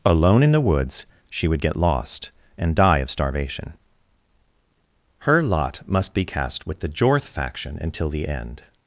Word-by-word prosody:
Alone 90 +8 +6
in 150 +1 +6
the 155 0 +5
woods, 70 - 0 0.2
she 85 - -1
would 80 -2 0
get - - -1
lost 80 -5 -1 0.3
and 85 -1 -1
die 95 -4 +6
of 65 - -3
starvation. 70 0 -3 1.5
Her - - +4
lot - - -1
must 95 +1 -1
be 95 - +1
cast 70 -6 -5
with - - -7
the - - -4
Jorth 130 - +2
faction 65 -5 -7
until 80 0 -4
the 75 +1 -5
end. - - -8
80 Hz, 160 wpm, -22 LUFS, 70-95 Hz, 1.5 s, Alone